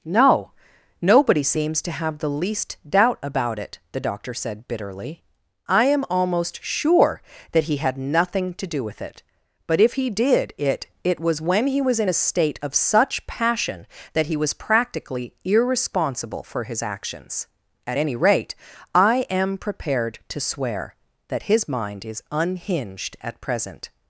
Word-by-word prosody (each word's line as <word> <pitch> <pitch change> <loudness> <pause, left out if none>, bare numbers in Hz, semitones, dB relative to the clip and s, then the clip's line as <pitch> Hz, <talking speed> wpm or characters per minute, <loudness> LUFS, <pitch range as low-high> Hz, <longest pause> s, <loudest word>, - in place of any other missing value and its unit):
"No. 225 +12 +5 0.5
Nobody 200 - +6
seems 155 +2 +1
to 175 - -4
have 160 -2 -4
the 150 - -2
least 180 +9 -3
doubt 215 +8 +5
about 120 -5 -2
it," 105 - -9
the - - -4
doctor 105 +5 -5
said 115 -1 -6
bitterly. 105 - -8 0.4
"I 225 - +5
am 280 0 +3
almost 180 -1 -1
sure 340 +4 +3 0.3
that 160 -2 +3
he 150 -2 -1
had 135 -2 -2
nothing 175 +6 0
to 195 - -6
do 150 -7 -4
with 105 -2 -8
it; - - -10 0.5
but 160 +1 +2
if 225 +3 +6
he 265 -1 -1
did 235 +5 +2
it 140 -2 -1 0.2
it 180 -1 +1
was 165 -1 0
when 185 +10 +2
he 275 0 +1
was 250 -3 +2
in 210 -4 +2
a 185 - +2
state 160 -3 +1
of 140 -1 0
such 220 +5 +4
passion 235 -1 -1 0.3
that 160 -1 +1
he 160 - -2
was 150 -1 +1
practically 220 - -1
irresponsible 205 - 0
for - - -5
his - - -4
actions. - - -6 0.4
At 125 +3 -3
any 145 -3 0
rate, - - +3 0.4
I 225 +8 +5
am 190 +1 0
prepared 140 - -3
to - - -5
swear - - -3 0.3
that - - -4
his 215 -5 +2
mind 105 -5 -5
is 110 -1 -8
unhinged 165 - -3
at - - -8
present. - - -5
170 Hz, 160 wpm, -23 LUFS, 140-215 Hz, 0.5 s, Nobody